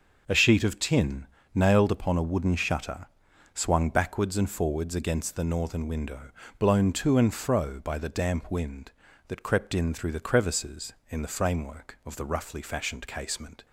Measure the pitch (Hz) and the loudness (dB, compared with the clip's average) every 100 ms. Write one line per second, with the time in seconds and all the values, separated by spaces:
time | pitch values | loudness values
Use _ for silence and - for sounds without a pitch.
0 | _ _ - 95 - 107 107 - - 156 | _ _ -2 4 6 6 4 -2 0 2
1 | 73 67 65 _ _ 95 95 101 101 - | 2 -2 -12 _ _ 2 6 6 4 2
2 | - 87 82 92 92 87 - 78 - - | 0 0 2 0 2 0 0 -2 -4 -10
3 | - _ _ _ _ - - 82 80 90 | -14 _ _ _ _ -6 0 2 4 2
4 | 87 - 98 101 95 - 80 76 82 87 | 0 -2 -2 0 -2 0 -2 -2 -4 -4
5 | 80 80 - - 85 85 82 82 78 80 | -2 -2 -4 -4 -2 0 -2 -4 -4 -4
6 | 69 67 69 - - - 101 101 98 90 | -6 -8 -16 -20 -20 0 4 6 4 2
7 | 151 131 117 - - 104 73 67 - 76 | 2 4 4 2 0 0 0 -6 -6 -4
8 | 78 - 90 85 - 87 76 67 65 _ | -4 -2 0 -2 -2 -4 -4 -8 -18 _
9 | - _ _ 92 - 101 - 92 82 80 | -20 _ _ -10 0 0 2 0 0 -2
10 | 85 78 - 123 95 - 71 73 - _ | -4 -6 2 2 2 -4 -8 -12 -16 _
11 | _ 80 76 - 92 85 69 76 - - | _ -6 -6 -2 0 0 -4 -12 -20 -16
12 | - 69 73 80 - 76 - 73 - 65 | -14 -10 -6 -6 -6 -12 -8 -6 -6 -8
13 | - - 67 - 76 - - | -12 -12 -8 -10 -12 -18 -20